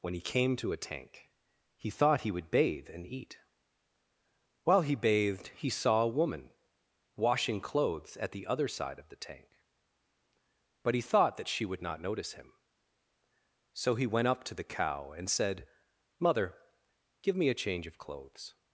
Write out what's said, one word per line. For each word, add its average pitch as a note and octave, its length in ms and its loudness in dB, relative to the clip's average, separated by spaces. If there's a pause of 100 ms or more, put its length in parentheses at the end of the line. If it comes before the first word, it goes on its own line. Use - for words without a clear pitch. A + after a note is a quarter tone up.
When F2+ 140 -4
he F2 60 -6
came B2+ 340 2
to A2+ 160 -2
a D#2+ 60 -2
tank - 500 -12 (500)
he G#2+ 140 -6
thought D3 300 4
he G#2 120 0
would F2 200 -4
bathe F#2+ 380 2
and E2+ 160 -10
eat; - 360 -12 (1200)
while F#3 160 6
he D3 160 2
bathed G#2 540 2
he - 200 -6
saw A2+ 340 2
a A#2 120 0
woman G#2 360 0 (680)
washing A#2 420 2
clothes F#2+ 560 -2
at - 160 -6
the F#2+ 160 -8
other C3 180 0
side C#2 320 -6
of - 120 -20
the - 80 -18
tank - 440 -16 (1200)
but B2 120 2
he A#2+ 60 2
thought F3+ 340 4
that - 140 -8
she - 160 -2
would F2+ 160 -4
not E2 180 -4
notice F#2 360 -4
him, B1 180 -20 (1200)
so B2 220 0
he B2+ 100 0
went A#2 240 2
up - 160 -2
to - 80 -10
the F2 100 -8
cow C#2+ 480 -4
and F2 180 -8
said G2 380 -2 (500)
"Mother, A2+ 400 0 (640)
give F#3 140 0
me E3 140 4
a A#2+ 120 -2
change F2 240 -2
of - 120 -14
clothes." - 560 -12 (200)